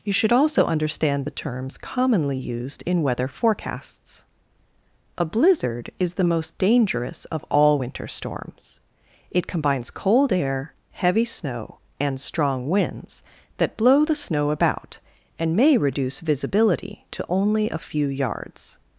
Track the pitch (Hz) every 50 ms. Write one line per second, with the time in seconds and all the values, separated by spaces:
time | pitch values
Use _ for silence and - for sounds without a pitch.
0 | _ 202 196 - - 208 233 254 294 302 - - 175 - 160 151 156 156 - -
1 | - 147 143 143 135 - - - - 131 120 127 131 131 - - - - - 247
2 | 254 262 240 180 147 143 139 131 127 127 120 117 120 139 - - - - 180 175
3 | 151 139 123 - 127 135 - - - 226 214 - - 120 113 131 - - - _
4 | _ - - - _ _ _ _ _ _ _ _ _ _ _ _ _ _ _ _
5 | _ _ _ - 170 160 - 220 269 381 359 - - 120 117 120 117 - _ _
6 | 185 175 - - 180 175 170 165 160 - _ _ 185 196 240 247 226 190 - 120
7 | 123 123 - - - - 175 156 - _ - 147 151 151 147 139 127 127 - -
8 | - - - - - 117 - - - - - _ - - - _ _ _ _ _
9 | _ _ _ _ _ _ - 185 - - - 165 143 147 139 127 123 - - -
10 | - 196 214 262 285 262 190 185 143 135 135 131 139 - _ _ _ _ _ -
11 | - 180 180 220 233 226 - - - 139 120 120 - - - _ _ _ _ _
12 | 147 143 135 135 - - - - 151 139 135 127 123 139 180 202 175 - - 113
13 | - - - - _ - - - _ _ _ - 170 - - - 220 247 269 285
14 | 302 302 311 - - - 165 147 147 147 151 147 170 151 - - - _ - -
15 | _ - _ _ _ _ _ - 165 165 160 190 262 320 294 214 147 139 135 143
16 | 131 127 - - 156 160 151 131 - 139 - 208 226 214 160 - 50 - - -
17 | _ _ - - - - 180 190 196 208 214 214 214 - - 165 - - - 151
18 | 147 139 139 131 139 113 - 50 50 50 _ - - - - _ _ _ _